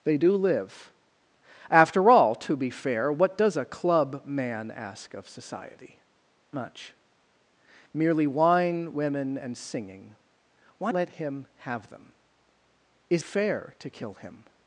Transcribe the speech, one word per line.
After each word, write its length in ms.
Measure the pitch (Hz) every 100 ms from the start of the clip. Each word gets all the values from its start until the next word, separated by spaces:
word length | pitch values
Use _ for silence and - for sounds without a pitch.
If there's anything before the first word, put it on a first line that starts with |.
They 140 | - 151
do 180 | 170
live. 560 | 196 190 127 98 - - _ _ _ _ _ _ - -
After 400 | 165 160 190 196
all, 260 | 247 117
to 220 | 117 - 143
be 120 | 127
fair, 420 | - 139 113 135
what 260 | 147 185 185
does 180 | 214
a 100 | 160
club 560 | 123 - 175 165 143 143
man 460 | 139 143 123 113 110
ask 420 | - 107 101 -
of 160 | 101 -
society? 720 | - - - - - - _ _ _ _ _ _
Much. 400 | 143 95 - - _ _ _ _ _ _ _ _ - _
Merely 320 | 147 160 156 151
wine, 680 | 135 165 175 175 170 170
women 440 | 143 147 139 135 135
and 200 | 131 120
singing. 580 | - 139 98 95 104 107 _ _ _ _ _ _
Why 160 | 190
let 160 | 180 175
him 380 | - 151 139 131 _
have 300 | 135 120 104
them? 240 | - 71 _ _ _ _ _ _ _ _ _ _
Is 140 | 170
fair 520 | - 202 208 123 - -
to 100 | 139
kill 260 | - 117
him? 300 | 95 95 - - _